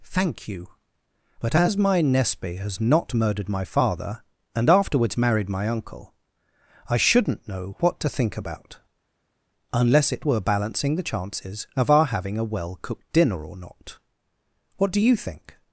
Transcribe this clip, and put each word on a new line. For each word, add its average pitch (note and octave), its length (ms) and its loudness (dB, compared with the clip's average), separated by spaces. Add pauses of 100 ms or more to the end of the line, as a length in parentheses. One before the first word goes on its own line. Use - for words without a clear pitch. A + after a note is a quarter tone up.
"Thank - 440 -2
you. F2+ 220 -10 (680)
But A#2 160 -2
as F3+ 220 4
my G3 240 2
nespe B2+ 560 0
has F#2+ 220 -6
not B2 360 2
murdered G#2 360 0
my F#2+ 160 -2
father, G2 580 -2 (320)
and A#2 140 2
afterwards D#3 480 2
married A2+ 320 0
my G2 180 -2
uncle, A2+ 460 -8 (760)
I B2 80 2
shouldn't - 500 2
know F#2+ 320 -6
what E3+ 220 0
to D#3 80 -2
think - 280 -2
about, - 420 -10 (960)
unless B2 380 4
it B2+ 160 -4
were A#2+ 160 2
balancing G#2+ 540 0
the F3 80 -4
chances G2 720 -8
of B2 140 2
our D3+ 160 6
having G2+ 320 -4
a A2+ 60 -2
well F#2 380 -4
cooked - 320 -10
dinner G#2+ 320 2
or F#2 120 -12
not. - 420 -18 (760)
What G3 140 0
do G3+ 100 0
you A#3 140 4
think?" - 420 -10 (160)